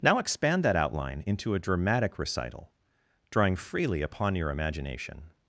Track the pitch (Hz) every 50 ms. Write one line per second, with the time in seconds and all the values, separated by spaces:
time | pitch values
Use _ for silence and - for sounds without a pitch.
0 | - 147 196 247 - - - - - 147 170 185 170 120 92 82 76 67 67 76
1 | 69 67 67 73 80 101 104 98 - 113 101 95 87 95 92 87 87 98 113 123
2 | 117 95 - - 73 - - - 60 60 - - - _ _ _ _ _ _ _
3 | _ _ _ _ _ _ - 113 104 95 92 90 - - - 175 175 131 90 76
4 | 73 76 - - 104 101 95 90 80 76 71 73 78 78 76 76 69 69 64 -
5 | - - - - 73 80 _ _ _